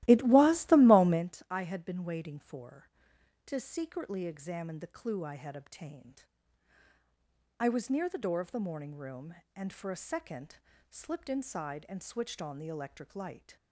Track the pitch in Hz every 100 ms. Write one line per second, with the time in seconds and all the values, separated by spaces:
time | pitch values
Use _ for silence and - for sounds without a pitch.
0 | - 240 247 269 302 330 - 311 247 202
1 | 180 170 175 - - 185 175 190 170 180
2 | 170 165 151 143 _ 139 123 139 _ _
3 | _ _ _ _ - 269 - - 330 349
4 | - 190 175 151 147 170 165 156 165 -
5 | 233 202 151 143 143 139 139 - 156 143
6 | - - _ _ _ _ _ _ _ _
7 | _ _ _ _ _ _ 240 233 - 277
8 | 349 302 208 170 180 247 190 156 147 147
9 | 135 131 156 170 _ - 190 - 196 180
10 | - 330 - 135 143 - _ _ _ -
11 | - 339 - 269 254 180 151 147 - 190
12 | - 233 233 - 156 139 160 156 139 -
13 | 147 196 185 - - - _